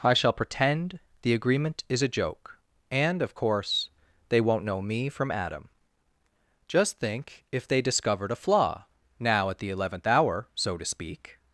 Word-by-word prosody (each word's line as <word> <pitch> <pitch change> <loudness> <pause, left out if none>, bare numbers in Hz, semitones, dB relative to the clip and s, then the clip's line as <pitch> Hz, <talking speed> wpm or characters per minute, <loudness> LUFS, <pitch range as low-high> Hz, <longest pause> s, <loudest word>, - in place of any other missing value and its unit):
I 125 0 +6
shall 120 -2 +5
pretend 160 +7 0 0.2
the 120 -1 +3
agreement 135 +7 0
is 125 0 0
a 140 - +4
joke, 120 - -4 0.3
and, 155 +6 +2
of - - -3
course, 105 -3 0 0.4
they 115 - +5
won't 110 -1 +2
know 95 -2 -3
me 115 +7 -2
from 135 -1 -3
Adam. - - -5 1.0
Just - - +2
think 115 +7 -6
if 130 -2 -4
they 130 -1 +3
discovered 105 -5 +1
a - - -1
flaw, 205 +9 +2 0.3
now, 105 -5 +3
at 95 - -6
the 100 - -6
eleventh 95 -2 -4
hour, - - +4
so - - -1
to - - -11
speak!" - - -7
120 Hz, 165 wpm, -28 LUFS, 105-135 Hz, 1.0 s, I